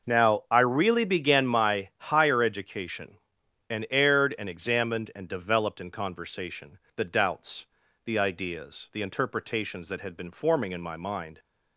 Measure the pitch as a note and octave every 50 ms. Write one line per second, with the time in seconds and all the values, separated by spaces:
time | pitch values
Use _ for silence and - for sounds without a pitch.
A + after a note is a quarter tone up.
0 | _ B2 A#2+ A#2 A#2 A2 G#2+ G#2 _ _ A#2+ A#2+ B2+ B2 B2+ C#3+ F#3 A3 A#3 A#3
1 | A#3 F#3 F#3+ E3+ C#3 C#3+ C#3+ C#3 C3 B2+ A#2+ A#2 A2 G#2 G#2 G2+ F#2+ - _ _
2 | - - D3+ D#3 D#3 D3+ C3 A#2+ A#2+ A2 G2+ G2+ F#2+ - - G#2+ F#2 E2+ - -
3 | F2 F2 F#2+ _ _ _ _ _ _ _ _ _ _ _ A#2 G#2+ A2 - C3 C3+
4 | C#3 C#3+ C#3+ C#3 C#3 C3+ C3 - G2+ G2 F2 E2 - A#2+ A#2+ A#2+ A#2 A2+ A2+ A2+
5 | A2+ - - G2+ F#2 E2 G2 F2+ F2 F#2+ A2+ A2+ G#2+ G#2 - - F#2 F2 - -
6 | G2+ F#2+ F2 F2 E2+ - - - F#2 E2 - - - C#2+ F2+ - _ _ _ -
7 | G2+ E2+ F#2 A2 G2+ F#2 E2 - - - - - - _ _ _ _ _ _ _
8 | _ A#2+ A2+ G#2+ G2+ G2 F2+ F2+ G2 F2 E2+ D#2+ C#2+ C#2+ - - - _ _ G#2+
9 | G#2 F#2+ - - C3+ B2 - A2 - - - A2+ G#2 - - F#2 E2+ D#2 G2 F2
10 | - F#2+ E2+ E2 F2+ F2 - - - D#3 E3 D3 A2 F#2+ F2+ F2 E2+ E2+ D#2+ D#2+
11 | E2+ G2 G#2 F#2+ E2 D#2+ D#2+ - _ _ _ _ _ _ _